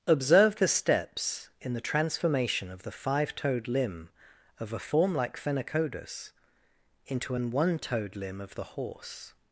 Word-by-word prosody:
Observe 170 +8 +7
the 195 -3 +3
steps - - +1
in 125 - -5
the 120 - -4
transformation 140 - 0
of 95 0 -14
the - - -8
five 140 +2 -1
toed 125 -5 -2
limb 110 -11 -2 0.5
of 115 -1 -8
a 115 - -4
form 165 - +2
like 125 -5 -2
Phenacodus 145 +1 -3 0.8
into 130 -1 -3
an 125 -1 -2
one 160 +6 +1
toed 105 -5 -4
limb 95 -1 -7
of 100 - -11
the - - -6
horse. - - -10
130 Hz, 150 wpm, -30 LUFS, 115-155 Hz, 0.8 s, Observe